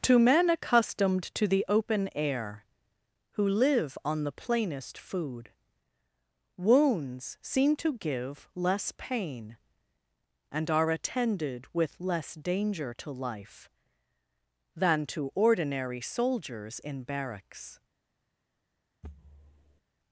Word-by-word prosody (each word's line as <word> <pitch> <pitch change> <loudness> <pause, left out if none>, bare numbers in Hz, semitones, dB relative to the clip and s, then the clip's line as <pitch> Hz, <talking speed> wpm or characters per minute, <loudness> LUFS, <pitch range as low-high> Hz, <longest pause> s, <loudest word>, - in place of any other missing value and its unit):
To 250 -1 +8
men 275 +9 +7
accustomed 215 - +3
to 215 - +2
the 195 0 +2
open 210 -1 +2
air, 120 -8 -3 0.7
who 205 - 0
live 210 - +2
on 150 0 -1
the 145 - -2
plainest 185 - -3
food, 140 -11 -6 1.1
wounds 180 - +3
seem 285 +2 +3
to 310 -6 -1
give 140 - -5
less 185 +2 0
pain, 130 - -6 0.9
and 155 +1 -3
are 160 +1 +3
attended 160 - -2
with 165 -1 -1
less 175 -4 -3
danger 180 - -2
to 145 +4 -9
life 120 -6 -8 1.1
than 160 -5 +2
to 140 -2 -4
ordinary 140 - +2
soldiers 125 - -3
in 140 -3 -8
barracks. 130 -7 -8
165 Hz, 100 wpm, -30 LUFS, 135-215 Hz, 1.1 s, To